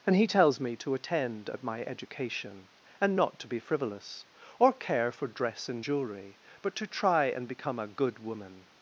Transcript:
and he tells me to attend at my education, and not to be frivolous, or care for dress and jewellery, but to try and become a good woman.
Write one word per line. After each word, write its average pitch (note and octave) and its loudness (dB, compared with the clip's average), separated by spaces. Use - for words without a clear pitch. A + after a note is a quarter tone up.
and F#3+ 6
he G#3 8
tells D#3 6
me A#2+ -2
to C3+ -4
attend B2 -2
at - -8
my A#2 -6
education, A2+ -8
and G3 2
not F3+ 2
to - -12
be A#2 -2
frivolous, A2+ -4
or B3+ 8
care B2 0
for C3+ -6
dress A2+ -4
and A#2+ -6
jewellery, G#2+ -4
but G3 -4
to A3 -6
try E3+ 2
and B2 -2
become B2 -4
a G#2+ -4
good A2+ 0
woman. G2+ -10